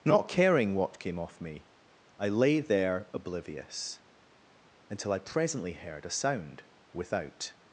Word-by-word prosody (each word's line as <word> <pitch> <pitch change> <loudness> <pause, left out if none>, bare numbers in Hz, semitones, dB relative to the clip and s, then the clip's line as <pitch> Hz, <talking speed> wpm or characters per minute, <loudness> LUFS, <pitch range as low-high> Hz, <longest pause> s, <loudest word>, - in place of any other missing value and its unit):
Not 210 - +6
caring 180 - +6
what 95 -1 0
came 90 -2 -5
off 85 - -9
me 80 -3 -11 0.5
I 100 +1 0
lay 130 +9 +5
there 95 -10 +1
oblivious, 90 -3 -7 0.9
until 105 0 -4
I 95 - +1
presently 130 - -1
heard - - -12
a - - -8
sound - - -1 0.3
without. - - -5
100 Hz, 130 wpm, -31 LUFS, 90-145 Hz, 0.9 s, Not